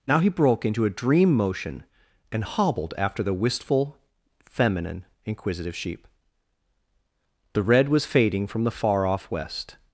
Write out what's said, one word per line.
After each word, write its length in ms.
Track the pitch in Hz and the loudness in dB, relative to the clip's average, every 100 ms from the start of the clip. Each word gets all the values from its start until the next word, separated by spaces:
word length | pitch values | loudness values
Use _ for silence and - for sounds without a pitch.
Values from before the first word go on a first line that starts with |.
| - | 0
Now 120 | 156 | 2
he 100 | 196 | 2
broke 360 | 180 143 113 | 2 2 2
into 200 | 110 107 | 0 0
a 40 | 107 | -2
dream 440 | 92 120 156 190 | 0 2 4 4
motion 480 | 131 98 92 - 65 - _ _ _ _ | 4 2 -2 -8 -10 -16 _ _ _ _
and 120 | 110 | -6
hobbled 520 | 104 - 190 113 80 - | -4 -2 -2 -2 -6 -4
after 260 | 98 - | -4 -2
the 100 | 98 | -4
wistful, 640 | 92 117 - - 135 143 - _ _ _ _ | 0 -2 -4 -2 -2 -2 -10 _ _ _ _
feminine, 600 | _ - 117 90 85 85 - _ | _ 0 0 0 -4 -10 -14 _
inquisitive 520 | - 107 104 90 85 - | -10 -6 -6 -4 -8 -8
sheep. 300 | 90 - _ _ _ _ _ _ _ _ _ _ _ _ _ _ _ | -10 -10 _ _ _ _ _ _ _ _ _ _ _ _ _ _ _
The 100 | 107 | -2
red 260 | 98 123 139 | 4 4 4
was 160 | 147 | 0
fading 420 | - 135 110 98 101 | 2 2 2 0 -2
from 180 | 113 | -2
the 60 | 117 | -2
far 360 | - 110 98 | -2 0 2
off 260 | 95 98 - | 0 -2 -4
west. 460 | 87 76 - - - _ | -8 -6 -12 -14 -20 _